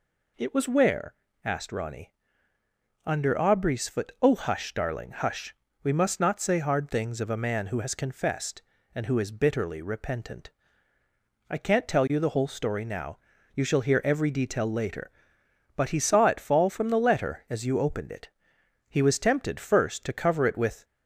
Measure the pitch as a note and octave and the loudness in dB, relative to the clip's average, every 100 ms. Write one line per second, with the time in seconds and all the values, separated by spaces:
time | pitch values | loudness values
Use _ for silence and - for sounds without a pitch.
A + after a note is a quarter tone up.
0 | _ _ _ _ A#3+ C4+ B3+ C4 A#3 E2+ | _ _ _ _ -2 -2 2 4 4 2
1 | - _ _ _ - F#2 - G2 D#2+ C2 | -8 _ _ _ -6 -4 -6 -6 -6 -10
2 | - _ _ _ _ _ _ _ _ _ | -18 _ _ _ _ _ _ _ _ _
3 | - D3+ C#3 - F3 G#3 F#3 B2+ - - | -4 -2 0 2 2 2 2 -2 -4 -6
4 | - _ C4 A#3 - G2 - - E2+ C#2 | -6 _ 4 4 0 -4 -4 -2 -2 -4
5 | B1 - B2+ - - _ _ _ C#3 D3 | -10 -4 -4 -4 -14 _ _ _ -2 0
6 | F#3+ - F3+ G3+ - F3 D3 C#3+ D3 A#2+ | 0 2 0 0 0 0 2 -2 0 -2
7 | A2+ A#2 G#2+ A2 A#2 A2+ G2 A#2+ A#2 - | -2 -4 -4 -2 -2 -2 -2 -4 -4 -4
8 | C3+ - D#3 - - - _ _ _ B2 | -6 -2 -4 -4 -10 -12 _ _ _ -8
9 | G#2+ B2 G2+ A2 D3 C3 F2 D#2+ F2 A2 | 0 0 0 2 0 2 -4 -6 -8 -8
10 | - B2 - B1+ - _ _ _ _ _ | -6 -8 -8 -16 -16 _ _ _ _ _
11 | _ _ _ _ _ D3+ - G#3+ - D3 | _ _ _ _ _ -8 2 0 2 0
12 | C3+ D3 D#3 C#3+ C3+ - A#2 G#2 A2+ F#2+ | 2 0 0 0 -2 -4 -4 -4 -6 -6
13 | C#2+ - _ _ _ - C3+ C#3+ C3 C3+ | -8 -12 _ _ _ -4 0 0 4 2
14 | C#3+ D3+ D3+ C3+ B2+ - A2+ A2 G#2+ - | 2 0 0 0 -2 -2 -2 0 -2 -6
15 | - _ _ _ _ _ _ - C3 D#3+ | -12 _ _ _ _ _ _ -4 -2 0
16 | - G#3+ G#3+ - - C#3+ F#3 - A3+ A3+ | 4 6 6 2 2 4 4 0 0 2
17 | A#3+ - D2 D2+ _ A#2 A#2+ C3 D3 B2+ | 4 2 0 -6 _ -6 -2 0 0 -2
18 | C2+ G1+ - _ _ _ _ _ _ C#3+ | -8 -14 -16 _ _ _ _ _ _ 2
19 | C#3 - A3 C4+ - D2 - G3+ E2 - | 2 4 0 0 -2 -8 2 4 4 -4
20 | - - E3+ D#3+ B2 - A2+ - _ _ | -8 -2 0 2 2 2 -2 -2 _ _